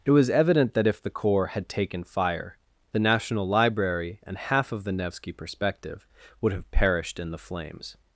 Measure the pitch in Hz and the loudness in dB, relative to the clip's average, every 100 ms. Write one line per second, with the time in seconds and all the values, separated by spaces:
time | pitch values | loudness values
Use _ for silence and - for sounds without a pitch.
0 | - 143 123 123 160 160 123 113 107 - | 6 4 6 4 4 4 4 2 2 0
1 | 101 - 107 101 90 107 92 - 98 90 | -8 -2 2 2 0 -6 -6 -4 -4 -6
2 | 87 - 90 87 - - _ _ _ 110 | -8 -2 -2 -4 -10 -18 _ _ _ 0
3 | 110 113 - 110 95 104 117 107 95 87 | 2 2 0 -2 2 2 2 2 0 -2
4 | 85 95 - 95 - 135 135 110 101 92 | -6 -10 -12 -10 -2 -2 -2 -6 -4 -4
5 | 90 - - - 78 - 101 - - 82 | -4 -6 -12 -12 -14 -4 -4 -4 -12 -12
6 | _ _ - _ 110 92 - - 98 85 | _ _ -20 _ -2 -2 0 4 4 2
7 | 80 - 85 82 - 90 76 78 - - | -4 -10 -8 -10 -10 -10 -10 -14 -18 -20
8 | _ | _